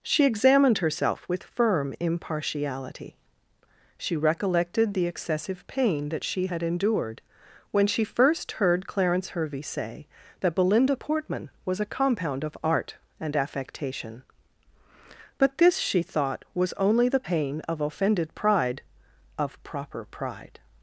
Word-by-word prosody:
She 290 - +4
examined 265 0 +6
herself 160 -1 -1
with 180 0 -2
firm 185 - +1
impartiality; 150 -5 -4 0.9
she 170 - -2
recollected 175 +6 +1
the 180 -2 +2
excessive 175 +1 -4
pain 180 - 0
that 160 - -4
she 185 -1 -1
had 170 -2 -3
endured, 175 - 0 0.5
when 200 0 +5
she 215 +2 +2
first 270 +9 +3
heard 185 -2 +2
Clarence 185 -1 0
Hervey 155 -5 -4
say, 145 +1 -7 0.3
that 180 -4 0
Belinda 220 +9 +4
Portman 305 +3 -3 0.2
was 185 +2 -2
a 210 - -1
compound 185 - 0
of 155 - -6
art 160 +1 0 0.2
and 155 -2 -5
affectation; 135 -3 -4 1.2
but 270 0 +3
this 350 +2 +6
she 180 -3 +2
thought 140 -5 -2
was 180 0 0
only 225 +5 +4
the 265 0 0
pain 155 -3 -1
of 165 -2 -3
offended 165 +3 0
pride 175 -12 +1 0.6
of - - -4
proper - - -8
pride. - - -9
180 Hz, 135 wpm, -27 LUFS, 155-215 Hz, 1.2 s, examined